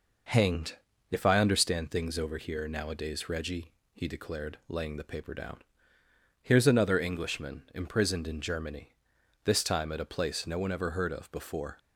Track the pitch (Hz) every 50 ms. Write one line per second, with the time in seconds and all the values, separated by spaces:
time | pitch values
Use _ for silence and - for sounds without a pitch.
0 | _ _ _ _ _ - - 117 104 92 85 82 80 - - - _ _ _ _
1 | _ _ 90 - - 98 95 101 104 101 98 - - - 90 85 80 78 - 90
2 | 82 82 80 82 80 76 78 78 - - 80 76 78 78 78 76 76 78 80 76
3 | 76 78 76 73 - - 85 82 80 85 90 87 80 - _ _ _ _ _ -
4 | - 82 - - - - 85 76 76 76 - - _ - - 82 80 78 76 73
5 | 73 - - 76 - - 69 - - - - - - _ _ _ _ _ _ _
6 | _ _ _ _ _ _ _ _ _ - 127 127 120 143 123 120 104 92 95 87
7 | 82 87 90 82 82 - - - 78 69 65 - - - - - 90 - - 113
8 | 104 87 92 87 78 80 80 76 76 - 85 80 80 76 76 69 71 _ _ _
9 | _ _ _ _ _ _ _ _ _ - 104 - - - 95 82 78 78 78 76
10 | 76 - - - 87 78 - - - 85 82 87 95 95 90 87 90 85 80 92
11 | 90 85 73 - - - - 80 - - - 80 73 73 - _ _ _ _